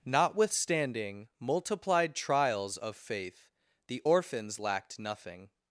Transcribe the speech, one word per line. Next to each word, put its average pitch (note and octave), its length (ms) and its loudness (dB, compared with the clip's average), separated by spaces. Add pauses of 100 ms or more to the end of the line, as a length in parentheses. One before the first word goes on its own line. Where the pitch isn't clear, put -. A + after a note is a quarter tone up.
Notwithstanding C3+ 1300 2 (100)
multiplied E3+ 760 0
trials A2+ 640 0
of A2 200 -8
faith, - 560 -8 (380)
the B2 160 -6
orphans B2+ 540 0
lacked G2+ 400 -4
nothing. G2 520 -10 (200)